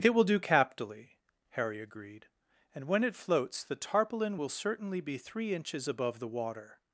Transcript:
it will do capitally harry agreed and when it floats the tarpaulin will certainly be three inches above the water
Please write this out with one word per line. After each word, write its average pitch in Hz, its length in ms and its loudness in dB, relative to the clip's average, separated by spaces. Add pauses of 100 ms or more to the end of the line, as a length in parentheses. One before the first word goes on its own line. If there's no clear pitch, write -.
it 233 120 6
will 226 80 8
do 202 160 4
capitally 120 800 2 (300)
harry 110 300 -4
agreed 107 480 -14 (460)
and 135 140 -12
when 202 160 2
it 247 120 -2
floats - 480 0
the 143 120 -4
tarpaulin 214 640 0
will 147 100 -2
certainly 202 540 -4
be 143 160 -6
three 220 360 -4
inches 151 340 -6
above 120 320 -2
the 120 80 -6
water 113 520 -6 (140)